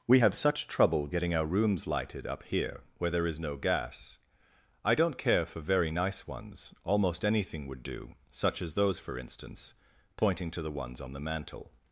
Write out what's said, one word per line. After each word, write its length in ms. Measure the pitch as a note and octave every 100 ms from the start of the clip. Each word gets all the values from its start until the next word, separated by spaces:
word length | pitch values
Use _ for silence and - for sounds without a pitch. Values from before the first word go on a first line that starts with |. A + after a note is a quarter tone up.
| -
"We 140 | B2+
have 140 | A2+
such 360 | - D3 - -
trouble 400 | - G2+ D#2 D2
getting 260 | E2+ E2+
our 100 | E2
rooms 400 | D#2 F#2+ A2 F#2+
lighted 400 | E2 C#2+ C2 C#2+
up 200 | B1 C#2+
here, 380 | - F#2+ C2 - - _
where 100 | F2
there 160 | E2+ E2+
is 140 | D#2
no 160 | D#2 C#2+
gas. 640 | F#2 E2 A#1+ - - - _ _ _ _ _ _
I 100 | G#2
don't 240 | A#2+ E3 C3+
care 260 | B2 G2
for 160 | E2 -
very 300 | D#2 F#2+ E2
nice 380 | E2 F#2+ - -
ones; 440 | B1 G#1+ - - -
almost 420 | E2+ G#2 F#2+ F2 G#2
anything 400 | A2 F#2 D#2 C2+
would 160 | C2
do, 320 | B1+ A#1 G#1+ - _
such 320 | - F#2+ -
as 120 | E2+
those, 260 | F2 G2+ F#2
for 180 | - B1+
instance," 560 | B1+ - B1 A1+ - - _ _ _ -
pointing 360 | G#2 F2 F2
to 100 | F2
the 100 | D#2
ones 300 | C#2+ B1 C2
on 120 | C2
the 60 | C#2
mantel. 520 | D2+ D#2+ D#2 G#1+ - _ _